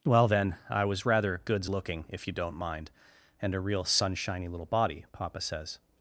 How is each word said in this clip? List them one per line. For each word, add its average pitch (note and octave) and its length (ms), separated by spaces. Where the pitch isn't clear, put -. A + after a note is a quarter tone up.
"Well, A#2+ 240
then, G2+ 280
I G#2 160
was G2 200
rather G#2 400
goods G2 260
looking, F2+ 420
if - 180
you F#2+ 60
don't E2+ 220
mind, D#2 360
and G2 140
a F#2+ 40
real F#2+ 240
sunshiny F#2 640
little E2+ 180
body, G#2+ 460
papa E2 300
says." - 380